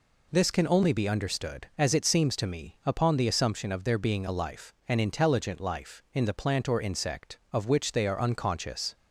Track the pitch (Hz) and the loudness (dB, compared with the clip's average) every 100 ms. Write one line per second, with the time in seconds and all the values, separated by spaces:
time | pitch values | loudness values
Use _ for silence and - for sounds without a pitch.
0 | _ _ _ 160 175 - 156 180 185 110 | _ _ _ 0 2 2 2 4 4 2
1 | 101 104 95 - 80 - - - 143 151 | 0 0 -2 -4 -6 -10 -12 0 2 2
2 | - 175 147 - 98 82 82 _ - - | 2 2 2 0 -4 -6 -12 _ -4 2
3 | 160 147 117 - 123 101 104 95 101 113 | 2 4 2 4 2 0 -4 -2 0 0
4 | 110 101 95 90 80 65 - _ - 117 | 2 0 0 -2 -2 -6 -20 _ -2 0
5 | 107 - 160 123 - 85 95 78 71 - | 0 2 2 2 -2 -6 -4 -6 -10 -20
6 | _ 139 110 - 143 135 131 117 101 87 | _ -2 -2 -2 -2 0 0 -2 -2 -4
7 | - - - - _ 123 104 143 - 123 | -4 -6 -12 -20 _ -4 0 0 2 0
8 | 101 98 120 117 107 85 - - - - | 0 0 -2 0 -2 -4 -6 -6 -8 -10
9 | _ | _